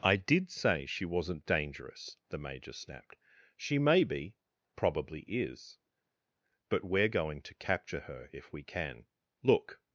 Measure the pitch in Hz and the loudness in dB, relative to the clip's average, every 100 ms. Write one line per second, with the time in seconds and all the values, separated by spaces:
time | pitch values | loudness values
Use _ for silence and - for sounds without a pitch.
0 | 95 98 - 170 185 - 120 82 69 - | 4 2 4 2 2 0 0 2 -2 -6
1 | 87 87 85 82 - 82 73 71 - - | 0 0 0 -6 0 0 0 -6 -14 -14
2 | - - _ 80 71 65 64 - - 67 | -16 -18 _ -8 -6 -8 -12 -14 -14 -16
3 | _ - _ _ _ _ - 143 143 180 | _ -20 _ _ _ _ -2 4 6 6
4 | 143 73 80 _ _ _ _ - 92 78 | 4 0 -6 _ _ _ _ 0 2 2
5 | 69 78 - 117 80 62 - - _ _ | -4 -10 -4 -2 -2 -6 -18 -20 _ _
6 | _ _ _ _ _ _ _ 95 95 95 | _ _ _ _ _ _ _ -2 2 2
7 | 110 107 78 73 - - - 92 - 78 | 2 2 -2 -4 -12 -12 -2 -2 -2 -8
8 | - 65 65 73 - 78 71 90 73 58 | -8 -12 -12 -14 -10 -12 -8 -6 -6 -8
9 | - _ _ _ 127 113 - - _ | -18 _ _ _ 4 4 2 -20 _